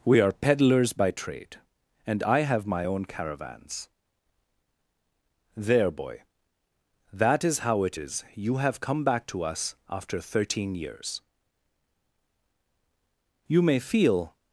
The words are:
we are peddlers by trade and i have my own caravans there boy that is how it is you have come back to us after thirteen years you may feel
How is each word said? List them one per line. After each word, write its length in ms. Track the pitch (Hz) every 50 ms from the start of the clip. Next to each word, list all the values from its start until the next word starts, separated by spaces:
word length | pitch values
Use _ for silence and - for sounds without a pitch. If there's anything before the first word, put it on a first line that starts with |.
| _
we 160 | 123 120 117
are 120 | 101 98
peddlers 640 | - _ - 139 147 139 139 127 127 127 123 110 -
by 180 | - 101 92
trade 460 | 87 - - - 71 - - _ - - _ _ _ _ _ _ _ _ _
and 160 | - 107 101
i 200 | - 104 120 147
have 240 | 151 143 127 110 101
my 220 | 104 95 87 90
own 220 | 92 95 95 95
caravans 800 | - - - 85 78 76 71 76 64 60 55 - - - - - _ _ _ _ _ _ _ _ _ _ _ _ _ _ _ _ _ _ _ _ _ _ _ _ _ _ _ _ _ _ _ _ _ _
there 340 | 110 104 104 123 120 104 90
boy 320 | 76 67 67 65 58 - _ _ _ _ _ _ _ _ _ _ _ _ _ _ _ _ _ _
that 320 | - 92 110 117 143 -
is 180 | - 170 151 -
how 220 | - 120 113 101 95
it 140 | 92 -
is 280 | 80 73 67 - - - - _
you 220 | 110 101 113 127
have 240 | 131 139 139 123 -
come 240 | - 139 139 156 147
back 240 | 135 123 117 _ -
to 160 | - 92 82
us 320 | 80 80 - - - - _ _ -
after 320 | 95 95 - - - 90
thirteen 540 | - - - 110 104 - - 110 101 98 95
years 480 | 87 78 65 57 - - - - - _ _ _ _ _ _ _ _ _ _ _ _ _ _ _ _ _ _ _ _ _ _ _ _ _ _ _ _ _ _ _ _ _ _ _ _ _ _ _ _ _ _ _ _ _
you 160 | - 151 175
may 160 | 175 165 139 127
feel 560 | - - - 226 190 127 98 87 85 80 _ _ _ _